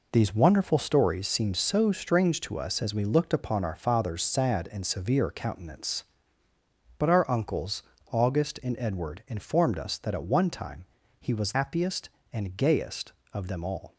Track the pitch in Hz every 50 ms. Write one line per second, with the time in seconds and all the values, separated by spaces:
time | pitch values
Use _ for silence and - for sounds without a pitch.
0 | _ _ - 120 110 101 98 107 123 170 202 202 185 - 165 - - - - 143
1 | 117 87 82 90 98 - - - 110 101 95 - - - - 208 226 214 190 -
2 | - - - 180 190 175 156 - - - - - 69 - - - 120 104 101 107
3 | 101 104 113 160 170 - - 143 - - 110 101 92 80 80 - - 120 120 117
4 | 101 87 82 87 - - - 135 131 131 113 90 85 - - 101 92 - - 98
5 | 90 107 131 139 107 76 - - - 117 - - 87 78 76 - - - - -
6 | - _ _ _ _ _ _ _ _ _ _ _ _ _ _ _ _ _ - _
7 | 151 151 175 180 160 - 127 113 104 - 98 78 76 101 - - _ _ _ _
8 | _ _ - 113 120 127 135 147 147 - - - - 123 120 - 123 110 98 90
9 | 85 76 76 - - - 120 101 - - - 170 175 139 95 78 - - - -
10 | - 113 95 82 76 90 117 160 190 175 - - - - - 80 87 _ _ _
11 | _ _ _ _ - - 117 107 104 98 - 135 139 - - 170 175 190 - -
12 | - - _ _ _ _ - 113 101 92 92 95 131 147 160 98 - - - -
13 | - - _ _ _ _ - 107 92 90 95 85 85 92 95 - - - _